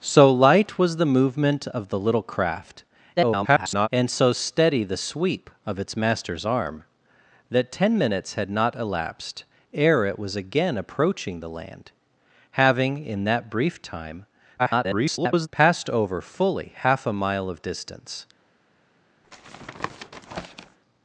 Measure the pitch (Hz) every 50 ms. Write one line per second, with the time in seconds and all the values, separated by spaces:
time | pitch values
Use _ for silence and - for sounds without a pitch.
0 | - - - 151 139 135 131 123 131 135 156 196 214 - - - 180 175 165 160
1 | 170 147 131 127 131 135 123 147 147 143 143 139 - - - 123 101 98 110 98
2 | 98 110 113 113 104 - - - 95 85 82 107 - - - - _ _ _ _
3 | _ _ _ - - 120 107 101 101 110 139 147 - - - 101 104 110 - 123
4 | 127 123 - - 135 123 120 - - - _ - 160 165 147 120 107 92 95 90
5 | - - - 147 175 190 127 90 _ - _ _ _ 110 98 92 98 - - 113
6 | 110 113 113 - - - 87 82 98 107 123 123 90 76 78 78 - _ _ _
7 | _ _ _ _ _ _ _ _ _ _ - 123 123 - - - 185 214 233 208
8 | 151 113 101 92 - - - 113 101 92 101 107 110 120 - 120 117 104 95 85
9 | 82 80 - _ - - - - - _ _ _ _ _ - - 147 165 160 123
10 | 104 98 - - 104 98 92 101 95 98 101 143 175 185 135 101 90 - - -
11 | 147 185 196 - - 104 90 82 82 82 82 82 85 - - 92 - - _ _
12 | _ _ _ _ _ _ _ _ _ _ - - 135 135 123 123 131 135 139 143
13 | 156 127 107 98 98 107 117 117 113 113 110 110 139 175 - - - - - 82
14 | 80 78 78 87 107 _ _ _ _ _ _ - 127 - 113 120 120 98 98 101
15 | 131 160 - - - - - 170 160 156 - - 151 165 170 - - - 120 117
16 | 107 95 92 85 - - - - 185 196 151 95 78 - - - - 127 135 131
17 | - 127 107 98 98 98 98 98 95 92 85 - - 92 82 - - - - -
18 | - - - - - _ _ _ _ _ _ _ _ _ _ _ _ _ _ _
19 | _ _ _ _ _ _ - - _ - - - - - - - - - - -
20 | - - - - - - - - - - - - - - _ _ _ _ _ _